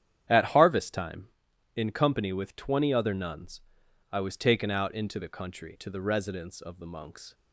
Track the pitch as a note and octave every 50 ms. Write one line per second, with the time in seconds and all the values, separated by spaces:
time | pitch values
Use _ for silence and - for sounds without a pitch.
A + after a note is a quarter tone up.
0 | _ _ _ _ _ - A2+ A2+ - - - C#3+ D#3+ F3 C#3+ G2+ - - - -
1 | F2 D#2+ D#2+ - G2+ _ _ _ _ _ _ _ _ _ _ A#2 A2+ G#2+ - -
2 | D3+ D3 C3+ A#2 G#2 F#2+ F#2+ F#2+ F#2+ - _ - - - C#3 C#3 D3 D3 C3+ A#2+
3 | G#2 A2 G2 F#2+ F2+ E2+ D2+ D2+ F2 - - - - _ _ _ _ _ _ _
4 | _ _ - G2+ F#2+ G2 - - - B2+ A#2 G#2+ - G2+ G2+ G2 G2 F#2+ - G#2+
5 | G#2+ G2+ - G2+ F2 - - - F#2+ F#2 F#2 - E2 D#2+ E2 _ - G2+ F#2+ F#2+
6 | F#2 G2+ G#2+ G#2+ F#2+ G2+ F#2+ F2+ E2 F2+ - - - E2+ F2 F#2 F2 E2+ E2+ D#2+
7 | D#2 F2+ - - - - - _ _ _